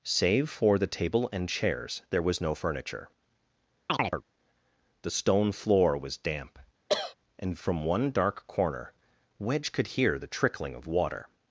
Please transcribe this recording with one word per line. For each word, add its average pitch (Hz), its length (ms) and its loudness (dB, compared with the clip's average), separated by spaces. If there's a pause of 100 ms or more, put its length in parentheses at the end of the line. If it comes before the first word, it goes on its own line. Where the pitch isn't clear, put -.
Save 113 460 2
for 104 300 4
the 95 80 2
table 110 440 -2
and 90 160 -4
chairs 69 600 -2
there 87 140 0
was 87 180 2
no 78 140 0
furniture. - 540 -6 (1900)
The 85 80 -4
stone 104 420 4
floor 92 440 4
was 69 200 -8
damp, - 420 -6 (800)
and 92 180 -4
from 82 280 -2
one 107 260 0
dark 98 360 0
corner 69 460 -2 (460)
Wedge 131 320 -4
could - 160 -2
hear 92 320 0
the 69 80 -10
trickling 73 480 -4
of 64 100 -14
water. 82 440 -2 (220)